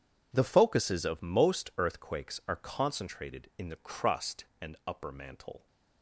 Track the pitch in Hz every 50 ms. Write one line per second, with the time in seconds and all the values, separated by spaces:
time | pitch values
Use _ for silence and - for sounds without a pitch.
0 | _ _ _ _ _ _ - 131 123 - - 180 226 220 - 123 - - 98 85
1 | 85 82 82 - - 85 90 110 - 180 185 - - - _ - 90 85 - -
2 | - - 80 73 69 - - - _ - 87 - - - - - 135 147 - -
3 | 101 85 - - 76 69 62 65 - - _ - 90 85 80 _ _ - - -
4 | - 110 80 - - - - - - _ _ _ - - 78 - _ - - _
5 | - 76 71 69 69 67 65 _ - - - - _ _ _ _ _ _ _ _